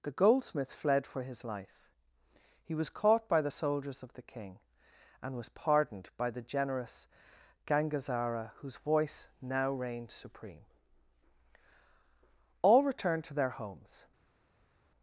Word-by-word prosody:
The 145 - -5
goldsmith 185 - +4
fled 140 -2 +2
for 130 - -6
his 125 -2 -6
life. 105 -5 -10 0.7
He - - -7
was 160 -2 +1
caught 225 +1 +4
by 165 -4 +5
the 145 -1 -2
soldiers 140 -2 -2
of 130 - -14
the 125 - -14
king, 100 -7 -13 0.6
and 130 0 -6
was 120 -2 -8
pardoned 150 - +1
by 120 0 -1
the 120 +1 -8
generous 130 -1 -3 0.6
Gangazara, 125 -7 0
whose 135 -3 -9
voice 155 0 +1
now 130 +1 0
reigned 120 -3 -5
supreme. - - -9 2.0
All 225 +9 +10
returned 180 - 0
to 145 - -10
their 135 -3 +1
homes. 105 -5 -11
135 Hz, 130 wpm, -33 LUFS, 120-155 Hz, 2.0 s, All